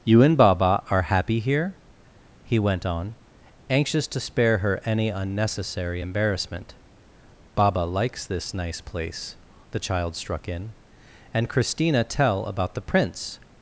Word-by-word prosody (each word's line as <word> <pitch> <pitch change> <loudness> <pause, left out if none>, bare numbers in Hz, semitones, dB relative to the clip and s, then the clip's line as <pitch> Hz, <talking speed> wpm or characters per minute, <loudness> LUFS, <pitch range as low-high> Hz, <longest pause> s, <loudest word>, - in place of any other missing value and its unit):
You 115 +1 +9
and 155 +4 +7
Baba 95 - +6
are 95 -1 +3
happy 100 +5 +1
here?" 145 - 0 0.7
he 115 - 0
went 100 -4 +1
on, 90 +5 -4 0.5
anxious 145 +3 +2
to 130 - -4
spare 115 -2 +2
her 95 -1 0
any 110 0 +1
unnecessary 95 -3 -3
embarrassment. 95 +1 -3 0.8
"Baba 100 -3 +4
likes 95 +9 -2
this 90 0 -5
nice 85 -4 -5
place," - - -8 0.4
the - - -3
child 85 -2 -3
struck - - -6
in, 90 +5 -8 0.6
"and 115 +1 0
Christina 130 0 +2
tell 115 -3 +1
about 95 -3 -4
the - - -5
prince. - - -1
105 Hz, 135 wpm, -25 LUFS, 95-115 Hz, 0.8 s, You